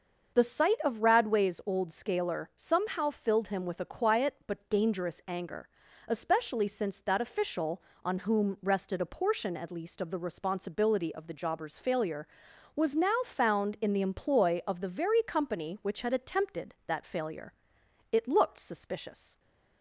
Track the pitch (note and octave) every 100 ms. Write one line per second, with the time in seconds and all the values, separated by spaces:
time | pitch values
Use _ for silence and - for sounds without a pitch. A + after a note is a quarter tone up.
0 | _ _ _ - A#3 - E4 A4+ D#4 A3+
1 | A3+ A3+ A3 G#3 F#3+ E3+ - F#3+ F3 -
2 | - F3+ F3 D#3 D#3+ - - E4+ G#4 -
3 | D4 - - A3 A3 G3 F3+ E3+ F3+ -
4 | A3+ A3+ C#4 _ - G3 _ G#3 A3 F#3+
5 | F3 - - F3 F3 - - _ _ -
6 | - A3 - G4+ - A#3+ G3+ - G3+ -
7 | - F#3+ A#3+ - - - D#3+ F3 _ _
8 | - F#3 G3+ A3 G#3 F#3+ F#3+ G3 - F3+
9 | F3 - F#4+ A4 G3 E3 E3+ F3 E3 -
10 | E3+ F3 E3+ - F#3+ F#3+ - D#3+ G#3+ G#3
11 | E3+ - D#3+ D#3 E3+ D#3+ D3 - B3+ B3+
12 | F#3+ D3 D3+ - - - - - D#4 D4
13 | F#4 A#4 B4 - A#3 G#3 G3+ G#3 G#3 G3+
14 | F#3+ F#3 - C#4 F3 F3 - F3+ F#3 F#3
15 | F4+ A4+ A4+ D#4+ C#4+ F#3 D#3 G3 G3 -
16 | A#3+ B3+ - F#4+ G4+ E3+ - - - D#3
17 | - F3+ D#3 - - _ _ _ _ _
18 | _ A3+ A#3+ F4 - - - E3+ - F3+
19 | - - - - _ _ _ _